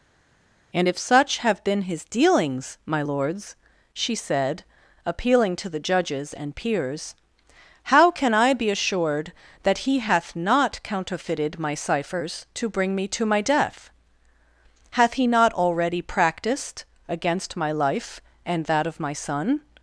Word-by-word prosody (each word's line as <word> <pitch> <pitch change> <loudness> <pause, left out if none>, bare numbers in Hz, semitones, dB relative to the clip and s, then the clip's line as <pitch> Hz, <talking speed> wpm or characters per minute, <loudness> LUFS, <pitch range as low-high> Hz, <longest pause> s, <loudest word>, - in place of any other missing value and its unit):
And 180 +1 +3
if 180 0 +1
such 260 +1 +4
have 210 -3 +1
been 200 0 +1
his 170 -4 -7
dealings, 215 - +2
my 155 -1 -1
Lords," 145 +7 -4 0.4
she 240 - -2
said, 140 -8 -2 0.4
appealing 220 +2 +2
to 195 +3 -7
the 155 -3 -6
judges 150 -4 -1
and 145 +1 -10
peers, 165 - -4 0.7
"how 310 +6 +8
can 255 -9 +1
I 240 +5 +6
be 240 -5 -1
assured 175 -5 -1 0.3
that 195 +7 +1
he 270 - +3
hath 180 -10 0
not 235 +9 +2
counterfeited 175 -5 -4
my 150 -2 -3
ciphers 155 +3 -3
to 230 - -3
bring 190 -1 -1
me 195 0 -2
to 230 +2 -2
my 210 -1 +2
death? 285 +7 0 1.0
Hath 240 -1 +4
he 255 +1 +1
not 230 -1 +5
already 175 -1 0
practised 185 - -1 0.2
against 170 +2 -3
my 155 -2 -1
life 155 +9 -2 0.2
and 170 -2 -2
that 155 0 +1
of 165 0 -7
my 145 -3 -4
son?" 155 - -2
180 Hz, 145 wpm, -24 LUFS, 155-230 Hz, 1.0 s, how